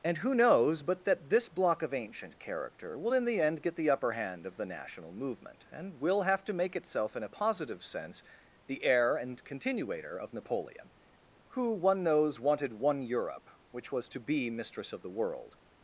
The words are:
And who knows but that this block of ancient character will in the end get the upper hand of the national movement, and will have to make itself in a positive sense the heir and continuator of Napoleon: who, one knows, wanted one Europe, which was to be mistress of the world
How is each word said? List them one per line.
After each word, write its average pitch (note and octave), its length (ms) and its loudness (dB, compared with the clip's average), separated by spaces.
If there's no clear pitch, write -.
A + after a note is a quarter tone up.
And E3 160 0
who A#3 140 0
knows D#3+ 480 6
but F3 220 -2
that F3 260 0
this A3+ 180 4
block F3+ 360 2
of C3 100 -4
ancient A2 460 -8
character F2 580 -6
will G#3 160 0
in B3 140 2
the A3+ 160 2
end D#3 200 2
get E3+ 140 -2
the D#3 140 2
upper C3 220 4
hand F#2 340 -6
of F2+ 100 -8
the G#2 100 -4
national E2 460 -10
movement, A#2+ 580 -8
and D#3+ 280 -12
will F#3 240 2
have F#3+ 240 0
to G3+ 80 -4
make F3+ 200 0
itself A2+ 440 -4
in A2 60 -4
a G2+ 60 -8
positive D3 560 -4
sense D#2+ 400 -8
the C3+ 160 -6
heir B2+ 340 4
and B2 260 -8
continuator G2 800 -4
of G#2+ 140 -10
Napoleon: G2+ 560 -6
who, A#3+ 240 0
one F#3+ 300 4
knows, D3+ 360 4
wanted C#3 360 2
one C#3 260 2
Europe, A2 480 -4
which B2 200 -10
was B2+ 180 -2
to B2+ 120 -8
be B2 300 0
mistress A2 420 -6
of F#2+ 100 -10
the F#2 100 -8
world E2 440 -4